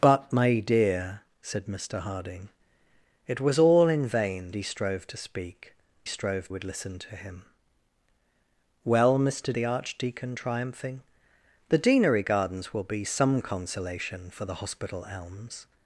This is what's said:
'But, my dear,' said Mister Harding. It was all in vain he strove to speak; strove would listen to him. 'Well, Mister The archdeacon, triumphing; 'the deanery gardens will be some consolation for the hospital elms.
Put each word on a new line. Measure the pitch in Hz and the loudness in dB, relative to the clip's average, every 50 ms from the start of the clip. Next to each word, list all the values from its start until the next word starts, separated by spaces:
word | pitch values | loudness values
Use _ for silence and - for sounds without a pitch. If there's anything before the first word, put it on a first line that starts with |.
'But, | - 143 139 135 - - - | 8 8 6 6 2 -2 0
my | 123 123 123 120 110 | 2 4 4 2 2
dear,' | 101 - 120 113 110 98 92 90 92 92 98 104 _ _ _ _ _ | 2 2 4 4 4 4 2 -2 -4 -8 -12 -14 _ _ _ _ _
said | - - 104 92 | -8 -8 -8 -6
Mister | - 98 95 - - - 98 | -6 -10 -8 -8 -8 -8 -8
Harding. | 85 113 98 95 92 95 92 92 98 - _ _ _ _ _ _ _ _ _ _ _ _ _ _ _ | -6 -6 -8 -8 -8 -10 -12 -14 -16 -18 _ _ _ _ _ _ _ _ _ _ _ _ _ _ _
It | - 127 123 | -8 -6 0
was | 135 143 135 151 | 0 2 6 6
all | 160 165 170 170 170 | 8 8 8 8 6
in | 165 160 151 139 | 6 4 2 0
vain | 117 120 113 107 98 95 92 90 90 90 | 0 0 0 0 0 -2 -6 -10 -8 -8
he | 104 | -6
strove | 98 - - - 107 98 95 90 - - | -6 -6 -6 -4 -2 -2 -2 -4 -8 -12
to | - | -14
speak; | - - - _ 95 90 87 - _ - - _ _ _ _ _ _ _ | -14 -14 -10 _ -10 -10 -10 -12 _ -20 -20 _ _ _ _ _ _ _
strove | - - - - 101 95 95 90 | -12 -8 -4 -4 -2 -2 -4 -6
would | - 95 95 95 | -6 -10 -8 -8
listen | 95 92 - - 98 92 90 | -8 -10 -8 -10 -10 -10 -10
to | - - 104 | -12 -14 -14
him. | 95 95 98 92 92 - _ _ _ _ _ _ _ _ _ _ _ _ _ _ _ _ _ _ _ _ _ _ _ _ _ _ _ _ | -14 -12 -12 -14 -14 -18 _ _ _ _ _ _ _ _ _ _ _ _ _ _ _ _ _ _ _ _ _ _ _ _ _ _ _ _
'Well, | 117 117 117 117 127 131 | 2 4 6 6 6 6
Mister | 135 139 139 131 - - - 120 | 4 2 0 0 -2 -4 -4 -2
The | 120 117 | -2 -2
archdeacon, | 117 120 131 139 - - - - 123 120 - - 127 123 | -2 -2 -4 -4 -8 -8 -6 -6 -6 -6 -8 -10 -10 -10
triumphing; | 117 - 127 120 120 123 127 123 - - 131 131 131 _ _ _ _ _ _ _ _ _ _ _ _ _ _ | -6 -6 -4 -4 -4 -4 -6 -8 -10 -10 -10 -10 -12 _ _ _ _ _ _ _ _ _ _ _ _ _ _
'the | - | 2
deanery | 156 - 240 269 269 214 156 120 104 98 | 4 6 6 6 8 6 6 4 4 4
gardens | - 104 101 95 90 92 92 95 - - | 2 2 2 2 0 -2 -8 -8 -6 -6
will | 107 92 | -6 -4
be | - 107 104 101 | -4 -6 -6 -4
some | - - - 139 135 135 127 | -6 0 2 4 4 4 2
consolation | - - 101 92 90 - - 104 92 90 90 90 - - - 90 90 90 | 0 -2 -6 -6 -4 -6 -8 -8 -6 -6 -6 -8 -8 -8 -10 -10 -12 -14
for | - - 107 | -10 -8 -8
the | 95 90 | -8 -6
hospital | - 104 - - _ 104 - 101 87 87 | -8 -8 -10 -8 _ -10 -8 -8 -10 -10
elms. | - 95 95 87 87 92 98 113 117 - - - _ _ _ _ | -10 -10 -10 -10 -12 -14 -14 -14 -14 -16 -16 -18 _ _ _ _